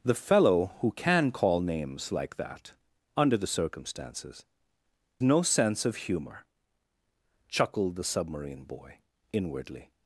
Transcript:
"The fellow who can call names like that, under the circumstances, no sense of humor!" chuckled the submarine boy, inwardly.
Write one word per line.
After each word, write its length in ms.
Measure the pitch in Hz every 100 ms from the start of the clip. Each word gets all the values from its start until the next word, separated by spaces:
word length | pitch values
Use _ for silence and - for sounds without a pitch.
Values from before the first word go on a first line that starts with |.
"The 120 | 120
fellow 560 | 120 - 208 139 87 92 -
who 140 | 117
can 380 | - 175 180 139
call 300 | - 101 87
names 520 | 90 80 69 67 -
like 240 | 87 69 -
that, 340 | - - - _ _ _ _ -
under 180 | 143 113
the 100 | 95
circumstances, 1000 | - 82 - 67 - 64 - 71 - _ _ _ _ _ _ _ _
no 220 | 131 156
sense 420 | 175 - 110 107
of 120 | 123 110
humor!" 480 | - 87 87 - _ _ _ _ _ _ _ _ _ _ _
chuckled 480 | - 131 107 92 90
the 60 |
submarine 600 | 85 101 82 73 71 67
boy, 360 | 65 64 67 - _ _ _
inwardly. 580 | 110 90 67 65 - - _